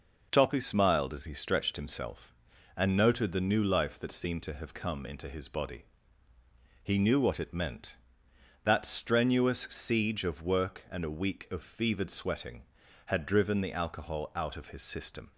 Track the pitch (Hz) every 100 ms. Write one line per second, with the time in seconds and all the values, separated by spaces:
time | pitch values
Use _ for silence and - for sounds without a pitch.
0 | _ _ _ 139 135 139 - 104 98 80
1 | 69 73 80 73 - 87 - - 71 -
2 | 58 - - _ _ - - - 95 95
3 | 110 117 104 90 92 110 101 90 73 -
4 | - - 87 85 - 73 80 - 90 73
5 | 64 71 76 78 65 78 67 - - _
6 | _ _ _ - _ _ _ _ - 101
7 | 101 139 117 87 80 85 82 - - -
8 | _ _ _ _ - _ 107 107 - -
9 | - 117 123 127 127 123 - - - 117
10 | 107 107 90 80 85 92 92 - - 92
11 | 80 78 98 92 - 87 - - 117 95
12 | 92 - 95 78 - 60 - _ - -
13 | - 92 76 104 98 101 95 85 82 -
14 | 78 78 76 85 78 - - - - -
15 | - - -